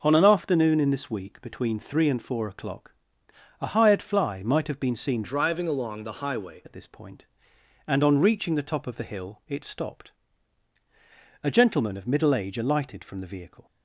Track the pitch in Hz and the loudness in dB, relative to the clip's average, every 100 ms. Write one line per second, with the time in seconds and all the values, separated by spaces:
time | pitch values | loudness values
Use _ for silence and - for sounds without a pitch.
0 | 151 156 196 202 - 170 160 156 139 139 | 4 6 8 6 2 2 4 4 2 0
1 | - 107 95 - 120 - 120 107 - 147 | -4 -6 -8 -14 -16 -4 -2 -2 -2 0
2 | 156 123 - 120 107 - 104 95 _ _ | 2 0 -4 -4 -4 -6 -10 -10 _ _
3 | _ _ _ _ - _ 131 214 226 202 | _ _ _ _ -20 _ -2 4 4 4
4 | - 202 131 95 101 151 151 143 131 117 | 2 -2 -2 -4 0 0 0 -4 -2 -2
5 | - 120 98 143 156 165 175 139 120 107 | -2 -4 -2 -2 0 0 -2 -2 -4 -8
6 | 107 104 143 123 90 80 - 95 - - | -10 -8 -6 -6 -8 -16 -18 -18 -18 -18
7 | 98 101 _ _ _ _ _ _ - 139 | -18 -18 _ _ _ _ _ _ -2 2
8 | 147 143 190 226 - 151 143 151 131 - | 4 4 4 2 -2 -4 -2 -6 -6 -10
9 | 113 101 92 107 _ 143 - - 127 - | -10 -8 -10 -14 _ -10 -10 -8 -10 -10
10 | - _ _ _ _ _ _ _ _ _ | -20 _ _ _ _ _ _ _ _ _
11 | _ - _ _ 147 226 240 156 110 95 | _ -20 _ _ 0 4 4 4 -2 -4
12 | 101 143 151 127 98 98 120 147 139 98 | -2 0 2 0 -2 -4 -2 -2 -4 -12
13 | - 98 90 95 87 - _ _ | -12 -12 -10 -12 -12 -20 _ _